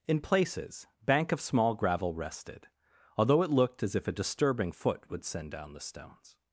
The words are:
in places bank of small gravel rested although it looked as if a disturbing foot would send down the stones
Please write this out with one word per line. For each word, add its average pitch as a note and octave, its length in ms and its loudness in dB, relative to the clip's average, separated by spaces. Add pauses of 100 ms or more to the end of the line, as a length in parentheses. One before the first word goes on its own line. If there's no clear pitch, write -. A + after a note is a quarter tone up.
in D#3 120 2
places - 680 -2 (180)
bank D3+ 260 2
of D#3+ 80 0
small A2+ 360 2
gravel F2+ 380 0
rested - 540 -10 (500)
although C3+ 260 6
it F3 60 -2
looked B2+ 340 2
as G#2 120 -2
if G2 120 0
a G#2 40 -2
disturbing G#2+ 600 -2
foot - 420 -4
would F2 120 -8
send D#2 280 -8
down D2 220 -12
the D2 60 -14
stones - 600 -16 (140)